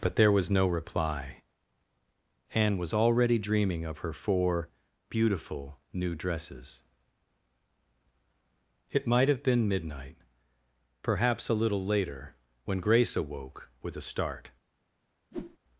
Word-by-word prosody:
But - - -1
there 110 -2 +7
was 100 -4 +3
no 95 -1 +4
reply. 80 -5 -3 1.1
Anne 105 -3 +3
was 85 -2 -4
already 120 +2 +4
dreaming 100 -5 0
of 80 0 -7
her 85 - -4
four 90 0 0 0.4
beautiful 85 -11 -2 0.2
new 90 -2 -2
dresses. 80 -6 -6 2.1
It - - 0
might 125 +3 +5
have 140 -4 +2
been 120 -5 +3
midnight, 75 -8 -5 0.8
perhaps 120 0 +1
a - - +2
little 105 -3 0
later 95 -10 -2 0.3
when 95 -1 -2
Grace 115 +6 +4
awoke 70 -3 -6
with - - -7
a - - -6
start. - - -4
95 Hz, 115 wpm, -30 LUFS, 80-110 Hz, 2.1 s, there